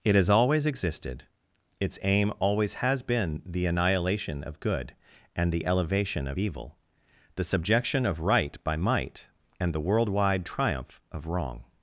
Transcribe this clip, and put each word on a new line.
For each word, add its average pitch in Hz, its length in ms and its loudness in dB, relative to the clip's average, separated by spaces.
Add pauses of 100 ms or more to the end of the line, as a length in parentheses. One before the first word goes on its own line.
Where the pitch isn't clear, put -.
"It 101 120 4
has 95 140 6
always 127 360 4
existed, 78 600 -4 (540)
its 95 220 -2
aim 101 380 2
always 104 360 0
has 131 280 -2
been 92 420 -2
the 90 200 -2
annihilation 87 760 0
of - 160 -10
good 80 340 -4 (420)
and 87 160 2
the 85 140 -2
elevation 90 600 0
of 69 120 -4
evil; 73 400 -6 (580)
the 92 80 -2
subjection 110 600 2
of 87 160 0
right 90 420 0
by 78 140 -2
might, 92 500 -2 (320)
and 87 140 0
the 78 80 -2
worldwide 98 640 2
triumph 78 560 -4 (100)
of 76 160 -8
wrong. 69 360 -2 (200)